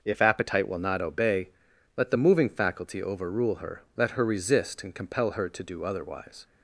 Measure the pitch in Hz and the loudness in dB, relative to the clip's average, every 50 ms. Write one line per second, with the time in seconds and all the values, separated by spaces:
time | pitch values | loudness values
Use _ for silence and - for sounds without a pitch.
0 | _ 104 104 - 107 110 110 - - - - 98 98 98 90 85 90 95 95 92 | _ -4 2 4 4 4 6 4 -2 0 0 0 0 0 -4 -4 -2 -2 0 0
1 | 87 80 73 110 113 113 101 95 92 - _ _ _ _ _ _ _ _ _ - | -2 -4 -2 0 0 2 2 0 -4 -6 _ _ _ _ _ _ _ _ _ -4
2 | 127 - - 120 135 175 190 165 143 110 - - 104 90 - - 92 - - 98 | 0 0 2 4 6 6 6 6 4 2 2 0 0 0 0 -4 -10 -8 -8 -6
3 | - 92 101 90 92 87 95 117 123 113 95 82 85 - - - - _ _ - | -4 -4 -4 -4 -6 -4 -2 0 0 0 0 -2 -6 -12 -12 -14 -16 _ _ 0
4 | 120 117 - 131 120 113 110 95 90 107 139 117 - - - - - 92 - - | 0 0 2 0 0 2 0 -2 2 4 4 4 4 0 -10 -12 -12 -12 -10 -10
5 | 101 - - 131 120 107 101 113 95 87 - - 92 - 90 82 82 95 98 90 | -10 -6 -2 -2 -2 0 -2 -4 -6 -6 -6 -10 -10 -10 -8 -6 -6 -4 -4 -6
6 | 73 - 73 65 - - - - - _ _ _ | -6 -8 -12 -12 -14 -16 -20 -20 -20 _ _ _